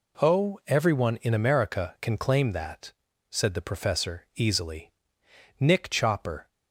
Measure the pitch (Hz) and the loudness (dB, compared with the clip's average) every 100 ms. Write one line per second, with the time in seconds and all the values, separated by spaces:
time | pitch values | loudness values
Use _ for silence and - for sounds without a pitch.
0 | _ - 151 185 202 196 - 139 170 143 | _ 2 4 4 0 -6 0 2 4 4
1 | 117 117 120 113 117 143 104 - 85 - | 2 0 0 2 2 2 0 -2 -6 -6
2 | - 110 - 135 131 90 78 78 - _ | -4 -2 2 2 2 -2 -8 -12 -18 _
3 | _ _ _ - 110 90 - 98 104 87 | _ _ _ -2 -2 -2 -6 -4 -2 -2
4 | - 85 _ - 110 95 82 78 - _ | -4 -8 _ -2 0 0 -4 -12 -14 _
5 | _ _ _ - - _ 139 185 - - | _ _ _ -20 -20 _ 2 2 0 0
6 | 117 101 - 76 - _ _ | 0 0 -6 -10 -14 _ _